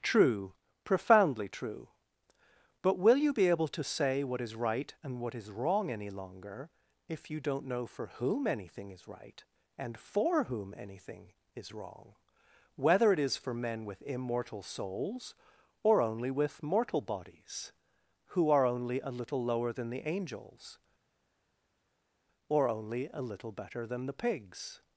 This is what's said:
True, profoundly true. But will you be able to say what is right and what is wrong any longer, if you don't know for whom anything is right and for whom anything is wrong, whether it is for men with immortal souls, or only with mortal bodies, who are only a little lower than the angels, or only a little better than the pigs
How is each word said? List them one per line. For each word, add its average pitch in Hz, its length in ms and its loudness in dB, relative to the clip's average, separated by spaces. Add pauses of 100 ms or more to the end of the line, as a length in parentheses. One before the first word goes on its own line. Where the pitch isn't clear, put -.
True, 110 520 6 (300)
profoundly 175 640 6
true. 107 420 -8 (920)
But 190 160 2
will 214 200 8
you 294 160 2
be 196 140 4
able 165 200 4
to 160 160 -6
say 139 400 0
what 123 180 -2
is 113 140 -6
right 117 380 -2 (100)
and 127 180 -6
what 120 140 -4
is 107 160 -10
wrong 156 400 -2
any 104 180 -6
longer, 98 640 -12 (360)
if - 220 -10
you 151 100 -6
don't 139 280 -2
know 123 180 -4
for 117 220 -10
whom 220 400 -2
anything 101 440 -6
is 92 160 -16
right 104 360 -16 (340)
and 117 200 -8
for 294 480 0
whom 107 320 -6
anything 95 540 -14 (240)
is 104 180 -12
wrong, 104 400 -14 (600)
whether 196 380 6
it 165 60 4
is 139 180 2
for - 160 -4
men 117 320 -4
with 98 180 -8
immortal 123 580 -4
souls, 117 720 -6 (500)
or 214 180 6
only 113 280 0
with 143 340 -2
mortal 175 380 0
bodies, - 680 -10 (560)
who 165 220 2
are 143 160 8
only 123 360 0
a - 80 -6
little 123 340 -4
lower 120 300 0
than 117 160 -4
the 123 180 -6
angels, 151 680 -8 (1700)
or 147 180 4
only 113 460 -4
a 151 80 -6
little 110 300 -8
better 107 340 -8
than 123 220 -6
the 135 60 -6
pigs 131 680 -6 (140)